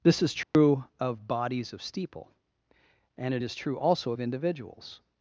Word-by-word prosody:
This 170 +1 +7
is 165 - +3
true 145 -4 +5
of 120 -4 -3
bodies 120 0 -2
of - - -12
steeple, - - -8 0.9
and 130 +1 -2
it 125 - -2
is 120 - -4
true 140 -3 -4
also 155 -6 +2
of 120 +1 -4
individuals. 130 +2 -5
130 Hz, 160 wpm, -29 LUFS, 120-150 Hz, 0.9 s, This